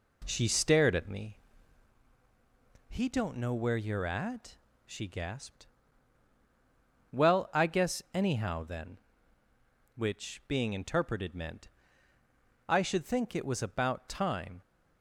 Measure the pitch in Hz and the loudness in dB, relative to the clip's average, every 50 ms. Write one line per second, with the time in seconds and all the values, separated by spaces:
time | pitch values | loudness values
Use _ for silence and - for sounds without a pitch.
0 | _ _ _ _ - - - - 120 110 - - - - 156 156 156 127 90 85 | _ _ _ _ -8 -6 -2 0 0 2 2 0 4 6 6 8 8 6 4 2
1 | - 101 98 101 107 107 104 - - - - - - _ - - _ _ _ _ | -2 -2 -10 -8 -10 -12 -14 -18 -20 -20 -20 -20 -20 _ -20 -20 _ _ _ _
2 | _ _ _ _ _ _ _ _ _ _ _ _ _ _ _ - _ _ - - | _ _ _ _ _ _ _ _ _ _ _ _ _ _ _ -20 _ _ -4 -2
3 | 247 262 - 262 190 165 - 123 120 123 123 117 113 120 117 113 104 107 104 101 | -2 0 0 0 0 0 -2 -2 -2 0 0 0 2 2 0 0 0 -2 -2 0
4 | 90 85 87 104 170 226 254 233 - - - - _ _ _ _ _ - - - | 0 0 0 -2 -2 -4 -6 -8 -12 -18 -20 -20 _ _ _ _ _ -18 -8 -8
5 | 113 92 - 92 85 87 104 139 - - _ _ - - _ _ _ _ _ _ | -8 -6 -4 -6 -6 -6 -6 -10 -12 -18 _ _ -20 -20 _ _ _ _ _ _
6 | _ _ _ _ _ _ _ _ _ _ _ _ _ _ _ _ _ _ _ _ | _ _ _ _ _ _ _ _ _ _ _ _ _ _ _ _ _ _ _ _
7 | _ _ - 123 147 165 180 190 - - - 151 165 170 165 185 185 170 - - | _ _ 2 4 6 6 6 4 2 0 2 2 2 4 4 2 2 2 0 -6
8 | - _ - 185 196 196 151 110 110 95 85 82 80 82 90 80 80 85 92 - | -10 _ -2 0 2 2 2 2 0 -2 -2 -4 -4 -6 -8 -8 -8 -10 -14 -18
9 | _ _ _ _ _ _ _ _ _ _ _ _ _ _ _ _ _ _ _ 120 | _ _ _ _ _ _ _ _ _ _ _ _ _ _ _ _ _ _ _ -2
10 | 113 107 101 - - - - - _ - 143 135 120 110 101 95 95 - - 170 | 0 0 0 -2 -8 -12 -14 -14 _ -2 0 0 0 0 -2 -4 -4 0 0 0
11 | 170 - 117 95 92 87 85 90 80 80 85 - - - _ _ _ _ _ _ | 0 0 -4 -4 -4 -6 -6 -6 -6 -6 -8 -10 -18 -20 _ _ _ _ _ _
12 | _ _ _ _ _ _ _ _ _ _ _ _ _ - 160 185 185 - - 185 | _ _ _ _ _ _ _ _ _ _ _ _ _ 2 2 2 2 2 0 -2
13 | - - 240 254 233 - - 165 - 139 127 - 120 101 - - 127 131 127 - | 0 0 0 0 0 -2 -4 -4 -2 -2 -2 -2 -2 -4 -2 0 0 0 0 -2
14 | _ - - - 196 180 123 90 87 90 87 87 _ _ _ _ _ _ _ _ | _ -14 -4 -2 -2 -2 -2 -4 -6 -10 -14 -16 _ _ _ _ _ _ _ _